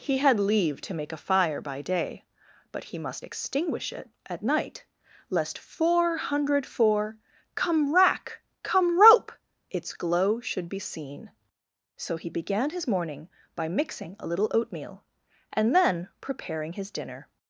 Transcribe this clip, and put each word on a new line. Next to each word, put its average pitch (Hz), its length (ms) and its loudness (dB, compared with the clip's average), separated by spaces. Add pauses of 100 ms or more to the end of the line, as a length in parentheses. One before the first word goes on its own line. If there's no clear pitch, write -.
He 269 160 0
had 262 220 4
leave 196 420 2
to - 140 -6
make 151 160 -6
a 156 120 -10
fire 175 380 2
by 143 220 -6
day, 175 400 -2 (480)
but - 140 -6
he - 120 -10
must 147 280 -8
extinguish - 680 -4
it - 200 -12 (160)
at 175 160 -8
night 247 420 -2 (460)
lest 160 260 -2
four 339 640 0
hundred 285 480 0
four 214 500 2 (380)
COME 311 400 2
RACK! - 480 2 (180)
COME 349 400 2
ROPE! - 300 10 (400)
its - 240 -4
glow 185 440 0
should 175 300 -6
be 196 100 -6
seen, 143 520 -10 (680)
so - 200 -6
he 165 120 -8
began 190 400 -2
his 339 180 -6
morning 165 420 -2 (260)
by 160 140 -2
mixing 196 500 -4
a - 80 -8
little 175 260 0
oatmeal, 175 500 -4 (480)
and 220 240 0
then 196 340 2 (120)
preparing 160 520 -6
his 190 180 -8
dinner. 131 380 -10 (200)